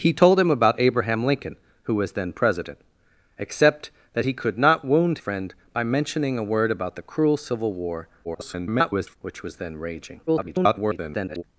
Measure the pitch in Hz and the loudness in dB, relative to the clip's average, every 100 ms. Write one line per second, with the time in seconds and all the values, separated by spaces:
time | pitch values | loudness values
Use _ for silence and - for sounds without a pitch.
0 | 175 - 180 190 180 131 110 - 127 120 | 2 6 6 8 4 4 4 6 2 2
1 | 110 113 123 143 - - _ _ - 107 | 0 0 0 -2 -4 -14 _ _ -2 -2
2 | 98 - 90 - 117 87 82 73 _ _ | 0 -2 -6 0 0 0 -6 -14 _ _
3 | _ _ _ - 101 - 151 147 - _ | _ _ _ -14 -12 4 2 2 -18 _
4 | _ 120 123 127 117 101 143 160 135 151 | _ -4 -4 -2 -4 2 2 2 2 2
5 | 175 160 - 98 92 - _ 117 117 131 | 2 -2 -4 -6 -6 -10 _ -4 -2 -2
6 | 147 160 139 123 104 110 110 95 90 - | -2 -2 -2 -2 -2 0 0 -2 -6 -8
7 | - - 156 147 - 117 110 90 87 82 | -8 0 2 2 -2 -4 -2 -4 -6 -6
8 | 85 _ 85 82 - 90 87 117 170 98 | -10 _ -10 -10 -8 -8 -2 0 0 -2
9 | 87 _ 95 - 90 - 85 78 82 82 | -4 _ -12 -10 -12 -10 -10 -8 -8 -10
10 | - 80 - 160 85 - 185 104 107 87 | -14 -10 -2 -2 -2 0 2 2 -2 -4
11 | 80 73 92 90 - | -6 -6 -6 -8 -12